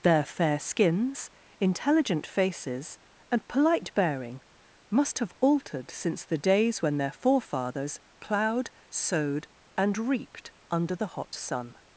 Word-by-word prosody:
Their 165 -4 +6
fair 150 0 +1
skins, 210 - +1 0.3
intelligent 200 - +2
faces, 165 -7 -2 0.3
and 240 -2 +1
polite 315 +5 +3
bearing 135 - 0 0.5
must 280 +6 +2
have 235 -7 -3
altered 265 - +2
since 170 -2 -4
the 160 - -1
days 205 +7 +4
when 150 -3 +1
their 140 0 -1
forefathers 145 - 0 0.2
ploughed, 220 +4 0 0.2
sowed, 150 -3 0 0.3
and 200 +2 +2
reaped 245 +2 -3 0.2
under 170 +1 0
the 190 0 -5
hot - - -6
sun. 120 -2 -5
185 Hz, 125 wpm, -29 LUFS, 145-230 Hz, 0.5 s, Their